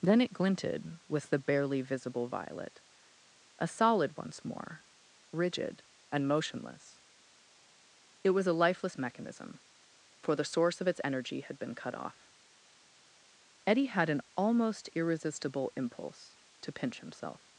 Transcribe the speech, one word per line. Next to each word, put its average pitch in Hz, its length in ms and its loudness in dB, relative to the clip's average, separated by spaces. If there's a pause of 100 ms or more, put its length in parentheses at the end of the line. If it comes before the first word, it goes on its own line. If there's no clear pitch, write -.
Then 202 180 8
it 247 140 4
glinted 175 720 0
with 151 220 -2
the 151 80 4
barely 139 440 2
visible 127 460 -4
violet, 87 540 -8 (760)
a 165 80 0
solid 208 500 4
once - 260 -10
more, - 400 -10 (480)
rigid - 520 -2 (280)
and 143 160 2
motionless. - 760 -2 (1200)
It 190 80 6
was 190 160 2
a 175 60 4
lifeless 175 440 2
mechanism, - 600 -8 (640)
for 156 120 2
the 143 80 0
source 170 380 2
of 180 60 0
its 175 160 0
energy 135 380 -2
had - 160 -8
been - 160 -8
cut 127 200 -6
off. - 360 -12 (1400)
Eddie 240 200 4
had 190 240 0
an 143 120 0 (140)
almost 226 580 2
irresistible 151 840 -2
impulse - 640 -8 (240)
to - 100 -8
pinch - 280 -6
himself. - 420 -12 (160)